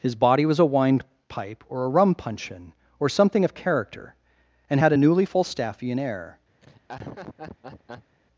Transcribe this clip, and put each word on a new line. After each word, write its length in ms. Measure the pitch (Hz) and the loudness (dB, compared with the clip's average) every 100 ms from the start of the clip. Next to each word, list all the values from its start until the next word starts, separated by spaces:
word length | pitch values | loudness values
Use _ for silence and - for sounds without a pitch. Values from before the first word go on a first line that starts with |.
His 140 | 131 | -4
body 320 | 113 123 135 156 | 0 2 4 2
was 100 | 156 | 2
a 80 | |
wine 360 | 160 135 131 135 - _ _ | 4 4 2 2 -2 _ _
pipe 340 | - 101 110 - | -14 -12 -16 -12
or 160 | 131 | -8
a 40 | 127 | 0
rum 260 | 151 196 | 4 4
puncheon, 580 | 170 117 107 - 90 87 _ _ _ | 2 -6 -10 -12 -16 -20 _ _ _
or 80 | 143 | -2
something 380 | - 202 214 | 2 2 4
of 80 | 180 | 0
character, 640 | - 185 147 101 - - _ _ _ _ _ _ | -2 -2 -2 -4 -14 -20 _ _ _ _ _ _
and 120 | 139 | 2
had 160 | 156 | 4
a 40 | |
newly 300 | 143 147 175 | 6 4 4
Falstaffian 760 | 190 185 180 - 113 - 123 123 | 0 -2 -2 -4 -6 -6 -6 -6
air. 400 | 139 98 85 - _ _ - _ _ 120 - - 95 - 151 - 127 170 _ 117 _ _ _ | -6 -8 -12 -20 _ _ -20 _ _ -16 -14 -16 -18 -18 -20 -18 -20 -20 _ -20 _ _ _